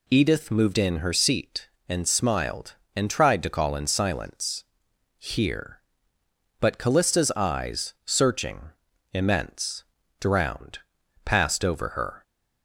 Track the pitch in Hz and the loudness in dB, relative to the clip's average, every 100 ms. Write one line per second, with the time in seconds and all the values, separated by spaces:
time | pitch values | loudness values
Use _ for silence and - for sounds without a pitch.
0 | _ 131 147 156 - 110 110 101 98 82 | _ 4 6 2 0 2 2 2 0 0
1 | 87 82 - 110 - - - _ - 90 | -2 0 0 -2 -6 -14 -16 _ -6 -4
2 | 85 - 123 101 65 - - - _ 104 | -2 0 0 0 -2 -6 -14 -20 _ -6
3 | 101 - 147 101 - - 73 73 73 - | -4 4 4 4 0 0 0 0 -2 0
4 | 101 67 52 _ - - _ _ _ _ | 0 -2 -8 _ -8 -8 _ _ _ _
5 | _ _ - - 95 53 - - _ _ | _ _ -8 -2 -2 -2 -10 -20 _ _
6 | _ _ _ _ _ _ 110 - 123 143 | _ _ _ _ _ _ 0 2 2 2
7 | 175 175 147 - 95 69 60 57 - _ | 4 2 0 0 0 -2 -4 -6 -8 _
8 | - - 135 - 64 50 78 _ _ _ | -4 2 2 2 -8 -10 -16 _ _ _
9 | _ 92 95 92 - - - - _ _ | _ 0 2 2 -2 -8 -10 -10 _ _
10 | _ _ 98 95 73 - - - _ _ | _ _ 0 2 0 -4 -14 -20 _ _
11 | _ _ - 104 76 - 92 78 55 - | _ _ 0 2 2 0 -2 -2 -6 -6
12 | 53 - _ _ _ _ | -8 -8 _ _ _ _